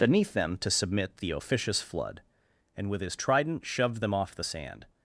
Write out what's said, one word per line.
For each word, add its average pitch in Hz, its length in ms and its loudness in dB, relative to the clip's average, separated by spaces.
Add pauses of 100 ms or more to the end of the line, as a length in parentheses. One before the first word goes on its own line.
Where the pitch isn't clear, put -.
Beneath 180 320 4
them 90 240 0
to 104 140 -2
submit 95 460 0
the 87 180 -4
officious 104 480 -2
flood; 58 400 -6 (560)
And 101 120 -4
with 101 120 -2
his 92 160 -4
trident 147 480 2
shoved 120 360 0
them 107 140 0
off 98 220 0
the 85 100 -6
sand. 65 420 -8 (180)